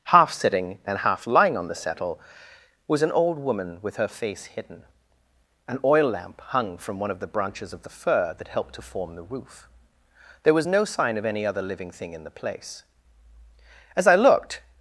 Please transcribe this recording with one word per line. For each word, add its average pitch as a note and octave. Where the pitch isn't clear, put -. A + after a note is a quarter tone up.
Half E3+
sitting F#2+
and G2
half -
lying D3
on F2
the E2+
settle, E2+
was D3+
an D#3
old E3+
woman G2
with G2+
her A2
face -
hidden. -
An B2
oil D3
lamp F#2
hung G#2+
from G2
one G2+
of F#2
the G2
branches G2
of E2+
the -
fir G2
that -
helped -
to -
form F2
the E2+
roof. -
There D#3
was D#3
no G3
sign B2+
of G#2
any G#2
other G2
living F#2
thing E2+
in D#2+
the D#2
place. -
As F#3
I F#3
looked -